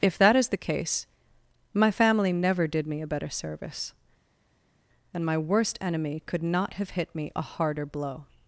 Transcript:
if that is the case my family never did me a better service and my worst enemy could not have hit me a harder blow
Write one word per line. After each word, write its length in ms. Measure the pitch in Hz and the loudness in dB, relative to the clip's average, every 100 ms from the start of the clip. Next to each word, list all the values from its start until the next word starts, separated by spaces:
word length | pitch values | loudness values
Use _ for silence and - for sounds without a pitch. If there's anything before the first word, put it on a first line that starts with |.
if 160 | 196 - | 2 6
that 180 | 202 | 6
is 120 | 262 247 | 6 2
the 100 | 196 | -2
case 480 | - 147 160 - - _ _ _ _ _ _ | -2 -4 -2 -6 -8 _ _ _ _ _ _
my 160 | 202 220 | 2 2
family 420 | - 226 220 190 | 4 4 4 2
never 380 | 175 180 180 160 | 2 2 2 0
did 180 | 156 151 | 0 -2
me 140 | 151 | -6
a 60 | 156 | -4
better 220 | 151 151 | -4 -4
service 640 | - 156 151 151 - - _ _ _ _ _ _ _ _ _ _ _ _ | -6 -8 -8 -10 -10 -12 _ _ _ _ _ _ _ _ _ _ _ _
and 100 | 170 | -4
my 140 | 165 160 | 0 0
worst 400 | 156 208 226 - | 2 2 2 -2
enemy 440 | 185 160 156 156 | -2 -2 -2 -4
could 160 | - 170 | -4 -2
not 320 | 170 175 196 | 0 0 0
have 180 | - 196 | -4 -4
hit 220 | - 165 | -4 -4
me 180 | 160 151 | -4 -4
a 80 | - | -6
harder 420 | 156 - 156 151 | -6 -2 0 0
blow 400 | 143 147 143 135 143 - | -4 -4 -6 -8 -14 -20